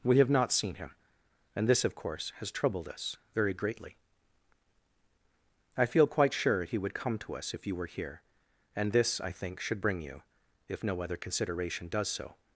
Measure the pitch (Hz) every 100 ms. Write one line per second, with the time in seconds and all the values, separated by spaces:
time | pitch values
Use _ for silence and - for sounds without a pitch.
0 | 123 127 131 139 123 - 101 85 80 -
1 | _ _ _ _ _ - 110 127 101 -
2 | 87 78 - - 107 - 135 92 78 -
3 | - - _ 113 101 92 104 - 82 -
4 | _ _ _ _ _ _ _ _ _ _
5 | _ _ _ _ _ _ _ - 120 165
6 | 151 - 139 - 135 98 87 110 95 -
7 | 127 110 - 71 - - 104 90 87 -
8 | 78 76 _ _ _ _ _ - 104 120
9 | 113 - 92 - 92 92 - 107 104 92
10 | 73 73 _ _ _ _ - 95 110 90
11 | 85 85 - - 104 87 87 - 87 107
12 | 101 - 67 - _